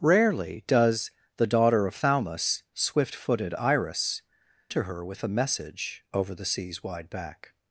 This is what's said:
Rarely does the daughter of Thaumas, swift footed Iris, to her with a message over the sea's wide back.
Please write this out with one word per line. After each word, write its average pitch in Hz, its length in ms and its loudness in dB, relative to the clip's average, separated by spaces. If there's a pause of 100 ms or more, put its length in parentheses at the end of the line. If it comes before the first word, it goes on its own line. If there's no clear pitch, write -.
Rarely 151 640 2
does 117 440 4 (260)
the 117 100 4
daughter 113 400 4
of 92 80 -4
Thaumas, 120 680 -2 (120)
swift - 400 -2
footed 104 420 -2
Iris, 120 680 -2 (460)
to - 140 -2
her 87 220 -6
with 92 200 -8
a 104 40 -2
message 101 840 -4
over 95 220 -2
the 95 100 -12
sea's 90 400 -8
wide 85 240 -8
back. 85 420 -12 (200)